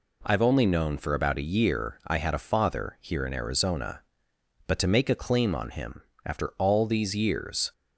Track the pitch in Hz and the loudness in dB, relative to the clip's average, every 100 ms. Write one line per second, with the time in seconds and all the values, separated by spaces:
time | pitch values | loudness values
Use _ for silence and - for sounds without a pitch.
0 | _ _ - 101 120 135 110 85 78 71 | _ _ 0 2 4 6 4 4 0 -2
1 | - 73 71 71 73 101 110 60 55 - | -2 0 0 0 -2 2 2 2 -4 -10
2 | - 82 82 73 - 110 101 60 50 - | -4 -2 -2 -4 -2 0 0 -2 -8 -12
3 | - 80 65 65 58 - 92 80 52 - | -6 -4 -2 -4 -4 -2 -2 -2 -4 -10
4 | _ _ _ _ _ _ - 95 92 110 | _ _ _ _ _ _ -4 0 4 2
5 | 139 131 - 123 117 73 57 - 58 - | 2 -2 0 0 2 -2 -6 -8 -8 -10
6 | _ _ - 73 82 - 95 107 110 110 | _ _ -10 -6 -6 0 2 2 2 0
7 | 104 104 107 62 - - - _ _ | 0 0 0 -2 -4 -6 -6 _ _